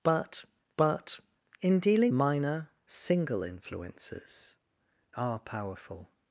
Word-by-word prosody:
But 160 -1 +1 0.3
but 155 -1 +2 0.4
in 185 0 +5
dealing 215 +5 +6
minor, 145 +3 +1 0.2
single 165 - 0
influences 90 0 -10 0.6
are 120 -1 -2
powerful. 105 -4 -10
145 Hz, 85 wpm, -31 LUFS, 110-165 Hz, 0.6 s, dealing